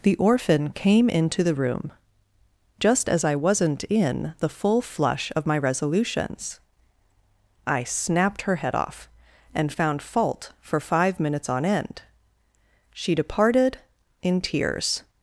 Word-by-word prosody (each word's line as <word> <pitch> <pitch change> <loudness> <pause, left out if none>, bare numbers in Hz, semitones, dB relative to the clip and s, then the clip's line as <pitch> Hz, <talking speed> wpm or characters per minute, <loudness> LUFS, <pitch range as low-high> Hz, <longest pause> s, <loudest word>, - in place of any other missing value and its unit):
The 200 -2 +4
orphan 175 -9 +3
came 220 +5 +4
into 165 0 +1
the 170 -1 +2
room 135 +2 -3 0.9
just 230 +5 +4
as 170 - +1
I 150 -2 +2
wasn't 170 -1 +1
in 205 -6 0
the 160 - -1
full 210 +9 +1
flush 160 -11 -2
of 155 - -2
my 150 -1 +1
resolutions. 150 - -2 1.1
I 120 - 0
snapped 180 +9 0
her 190 -2 0
head - - -4
off, - - -4 0.5
and 155 -1 -1
found 150 -1 -1
fault 230 -2 -2
for 155 - -2
five 175 +5 +1
minutes 145 -2 -2
on 125 +5 -1
end. 205 +2 -2 0.9
She 175 -4 -1
departed 230 - +2 0.4
in 180 0 +1
tears. - - -1
170 Hz, 135 wpm, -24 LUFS, 150-205 Hz, 1.1 s, The